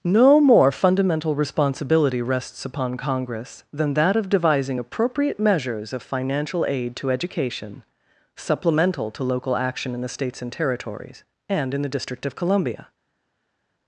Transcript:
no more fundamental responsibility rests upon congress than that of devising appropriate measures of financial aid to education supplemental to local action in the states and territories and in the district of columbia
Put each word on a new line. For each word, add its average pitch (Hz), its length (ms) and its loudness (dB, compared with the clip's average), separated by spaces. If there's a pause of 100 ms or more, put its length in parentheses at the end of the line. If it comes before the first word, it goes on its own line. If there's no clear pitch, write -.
no 247 380 6
more 196 300 8
fundamental 180 640 2
responsibility 139 880 0
rests 127 420 -4
upon 127 320 -4
congress 123 720 -6
than 147 220 -2
that 160 220 2
of 208 140 -2
devising 147 500 2
appropriate 247 600 -2
measures 127 540 0
of 127 100 -4
financial 139 640 -2
aid 123 320 -2
to 131 140 -2
education 120 720 -4 (540)
supplemental 156 760 0
to - 140 -6
local 127 320 -2
action 127 360 -4
in 120 60 -6
the 127 80 -6
states 127 340 -8
and 120 120 -8
territories 120 720 -6 (240)
and 139 240 -2
in 139 80 -2
the 143 80 -4
district 127 360 -8
of 139 80 -4
columbia 175 560 -2 (1000)